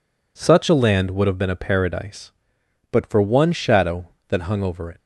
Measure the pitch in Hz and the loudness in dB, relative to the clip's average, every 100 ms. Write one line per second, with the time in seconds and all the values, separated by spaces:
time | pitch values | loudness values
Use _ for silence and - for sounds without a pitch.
0 | _ _ _ - - 170 - 151 117 98 | _ _ _ -6 2 2 4 2 4 2
1 | 95 95 98 92 95 90 - 95 92 87 | 0 0 -2 0 -4 -4 -2 0 0 -4
2 | 101 - - _ _ _ _ _ _ 120 | -10 -16 -20 _ _ _ _ _ _ -2
3 | - 107 101 127 165 170 - 104 87 87 | 0 0 2 2 2 0 2 2 2 -4
4 | 87 _ _ 98 82 104 95 87 85 85 | -10 _ _ -6 -4 -4 -4 -6 -12 -14